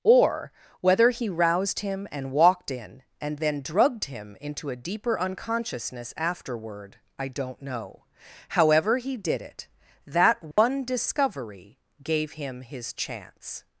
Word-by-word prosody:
Or, - - +6 0.3
whether 190 +7 +6
he 235 -2 -3
roused 175 +2 +2
him 200 -1 -4
and 135 -2 -6
walked 175 +3 +5
in 130 +1 -9 0.2
and 150 0 -4
then 150 -1 -1
drugged 210 - +3
him 105 -6 -11
into 145 0 -6
a 125 - -3
deeper 205 - -3
unconsciousness 185 - -4
afterward, 110 - -5 0.2
I 135 - -2
don't 130 0 -6
know. 125 -5 -8 0.4
However 160 +8 +5
he 260 +1 -4
did 190 -9 -2
it, - - -12 0.4
that 175 +10 +5
one 220 - +2
discovery 160 - -2 0.3
gave 155 -1 -1
him 135 -4 -7
his 125 -1 -8
chance. - - -7
155 Hz, 135 wpm, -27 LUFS, 130-205 Hz, 0.4 s, Or